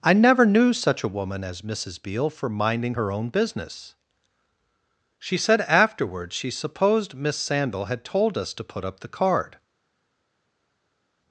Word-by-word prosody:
I 175 0 +7
never 245 +4 +7
knew 235 +4 +6
such 150 - 0
a 110 - -2
woman 95 -1 -6
as 90 0 -10
Missus 100 -5 -7
Beale 120 +10 -3
for 145 -3 -6
minding 115 +3 -1
her 115 -5 -2
own 110 +4 -5
business. 220 +2 -4 1.2
She 180 - -3
said 220 +3 +4
afterwards 95 - +2
she 130 - -4
supposed 190 - 0
Miss 145 +2 -3
Sandal 135 -10 -2
had 120 0 -6
told 210 +2 0
us - - -4
to 115 - -9
put 100 -3 -10
up 95 0 -8
the - - -14
card. 190 -2 -1
130 Hz, 155 wpm, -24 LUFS, -, 1.2 s, I